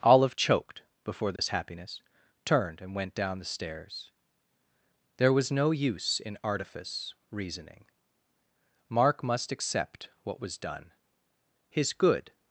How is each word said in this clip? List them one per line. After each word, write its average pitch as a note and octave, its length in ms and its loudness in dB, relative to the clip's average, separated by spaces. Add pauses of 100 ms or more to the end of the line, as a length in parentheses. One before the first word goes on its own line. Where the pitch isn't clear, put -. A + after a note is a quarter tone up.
Olive C3 320 8
choked - 460 0 (220)
before G2+ 280 -4
this - 180 -6
happiness, F2 520 -8 (420)
turned A#2 380 0
and F#2+ 140 -10
went F#2+ 180 -4
down F#2+ 240 -2
the F2+ 80 -10
stairs. - 640 -10 (1080)
There C3 160 6
was C3+ 180 2
no C#3 180 2
use C#3 560 0
in G#2 180 -10
artifice, G2 720 -6 (180)
reasoning. F2+ 540 -10 (1040)
Mark B2 340 4
must A#2+ 280 -2
accept - 580 -6 (140)
what - 180 -8
was F#2+ 160 -8
done. - 280 -10 (840)
His - 240 -2
good C#3+ 380 2 (180)